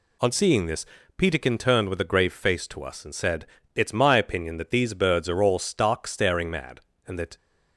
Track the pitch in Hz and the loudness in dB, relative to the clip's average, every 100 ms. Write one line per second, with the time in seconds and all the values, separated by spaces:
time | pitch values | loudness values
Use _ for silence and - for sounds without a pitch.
0 | _ _ 123 - 202 120 85 80 - - | _ _ 0 2 4 4 2 -6 -8 -20
1 | _ - 185 156 131 117 127 120 98 95 | _ 0 0 2 0 0 2 2 2 -2
2 | 90 95 92 - 101 87 - - 67 - | 0 2 2 0 -2 -2 -6 -12 -12 -14
3 | 78 - 92 82 - _ _ - 107 107 | -14 -4 -4 -4 -8 _ _ -4 -2 2
4 | 143 123 - 90 82 82 82 123 120 92 | 4 4 2 -6 -6 -8 -2 0 0 0
5 | 95 87 82 90 101 90 - - 107 120 | 2 2 0 2 2 2 -6 -2 0 0
6 | - - 98 87 85 80 64 62 _ _ | -6 -2 0 0 -4 -6 -10 -20 _ _
7 | - 87 85 - _ _ _ | -12 -8 -8 -12 _ _ _